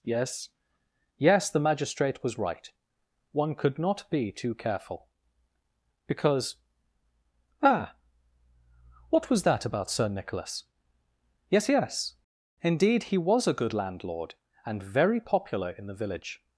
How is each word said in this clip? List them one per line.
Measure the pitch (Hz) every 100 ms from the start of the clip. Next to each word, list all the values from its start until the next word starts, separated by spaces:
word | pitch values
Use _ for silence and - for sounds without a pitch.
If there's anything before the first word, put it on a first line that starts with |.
Yes, | - 117 131 - - _ _ _ _ _ _ _
yes, | 147 196 -
the | 156
magistrate | 151 151 143 - 139 131
was | 127 107
right; | 92 80 - _ _ _ _ _ _
one | 143 151
could | 147 143 135
not | 175 202 -
be | 156 107
too | - 123
careful. | 113 117 98 - 90 _ _ _ _ _ _ _ _ _ _ -
Because | 139 151 135 - - _ _ _ _ _ _ _ _ _ _
ah! | 277 214 104 - _ _ _ _ _ _ _ - - - -
What | 320 -
was | 226
that | 175 123
about | 117 110 95
Sir | - 107
Nicholas? | 98 - 92 - - - _ _ _ _ _ _ _ _
Yes, | 196 208
yes, | 277 139 - - _ _ _ _ _
indeed | 170 165 202 233 -
he | 190
was | 170 240
a | 220
good | 135 117
landlord, | 110 95 90 92 82 80 - _ _
and | - 107
very | 98 110 180 233
popular | - 190 - 104 90
in | - 101
the | 98
village. | 107 90 - - _